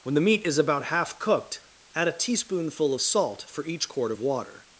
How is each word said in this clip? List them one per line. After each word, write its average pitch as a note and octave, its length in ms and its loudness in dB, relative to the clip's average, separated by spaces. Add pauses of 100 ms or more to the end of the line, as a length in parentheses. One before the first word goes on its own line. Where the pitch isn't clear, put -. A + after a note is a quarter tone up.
When C3+ 120 0
the D3 60 6
meat G#3 240 4
is D3+ 120 2
about D3 280 2
half - 340 -2
cooked, - 400 0 (340)
add E3+ 140 0
a E3 40 2
teaspoonful E3 840 -2
of B2+ 80 -4
salt C3+ 480 0
for D3 160 -8
each E3 240 -6
quart A2+ 240 -2
of G#2+ 100 -4
water. B2+ 460 -4 (140)